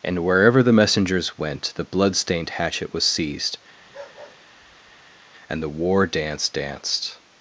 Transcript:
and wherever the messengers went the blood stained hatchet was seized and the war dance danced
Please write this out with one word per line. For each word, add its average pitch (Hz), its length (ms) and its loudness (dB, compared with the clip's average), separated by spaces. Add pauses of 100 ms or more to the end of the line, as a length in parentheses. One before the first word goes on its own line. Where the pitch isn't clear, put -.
and 87 200 -4
wherever 101 400 6
the 120 100 6
messengers 98 640 2
went 73 380 -6
the 85 80 -6
blood 95 320 0
stained 82 360 -4
hatchet - 420 -6
was 82 120 -2
seized - 520 -4 (1900)
and 78 140 -6
the 78 80 -6
war 90 360 2
dance 78 440 -4
danced - 680 -8 (220)